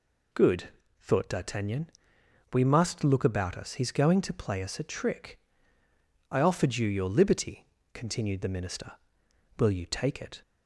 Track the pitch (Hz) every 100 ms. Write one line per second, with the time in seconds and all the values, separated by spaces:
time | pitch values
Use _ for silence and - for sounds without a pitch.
0 | _ _ _ - 175 90 - _ _ _
1 | - 101 - 98 - 104 101 123 165 _
2 | _ _ _ _ _ 127 131 147 175 -
3 | 147 131 135 107 90 - - - 123 -
4 | 143 190 180 175 - 98 95 - 151 -
5 | 240 - - - _ _ _ _ _ _
6 | _ _ _ 135 165 180 147 117 110 98
7 | 92 107 202 - - - _ _ _ -
8 | 113 - 107 95 101 92 90 - - -
9 | _ _ _ _ _ - 113 92 85 -
10 | 135 - - - _ _